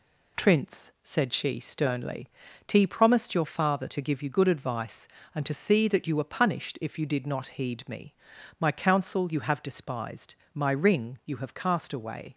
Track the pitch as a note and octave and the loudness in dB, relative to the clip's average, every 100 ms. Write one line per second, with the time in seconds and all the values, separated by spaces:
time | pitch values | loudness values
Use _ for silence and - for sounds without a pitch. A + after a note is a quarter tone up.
0 | _ _ _ - G#3 D#3+ - - - _ | _ _ _ 2 4 4 2 -12 -14 _
1 | - - C3 - C#3+ B2 - - C#3 B2 | -4 -2 0 -2 -2 -4 -8 -2 0 0
2 | B2 - - _ - - - G#3 F#3+ - | -6 -8 -12 _ -20 -20 4 4 4 6
3 | A3+ A#3 - F3 D#3 - D3+ C#3+ C#3+ - | 6 6 2 -2 0 0 2 0 -2 -4
4 | C3+ C#3 C#3+ B2+ F#3 D#3 C3 A#2 A2+ - | -2 -2 0 4 4 4 0 -2 -4 -10
5 | - - - D#3 C#3 C#3+ - G#3+ A3 F#3 | -16 -20 -10 -6 -4 -6 2 4 4 2
6 | D#3+ D3+ C#3+ - G3 C#3+ - - D#3 - | 0 -2 -2 2 2 2 -6 -8 -8 -4
7 | D3+ C#3+ C#3 C3+ B2+ - B2+ A#2 - A2+ | -2 -2 -2 -6 -6 -6 -4 -4 -8 -12
8 | - _ - - - _ D#3 - F#3+ F#3+ | -12 _ -20 -20 -20 _ 0 2 2 2
9 | F3+ F#3+ F3+ D#3 A2+ C#3+ C#3 - - B2 | 2 -4 -2 -2 -2 -2 -4 -8 -6 -6
10 | A2 - - - _ D3 C#3+ C#3 F#3+ E3 | -6 -10 -14 -18 _ -2 0 2 2 2
11 | A2+ C3 - B2 C3 - F#3 E3+ - C3 | -2 -10 -10 -8 -8 -4 -2 -2 -2 -8
12 | A2 B2 - | -8 -10 -12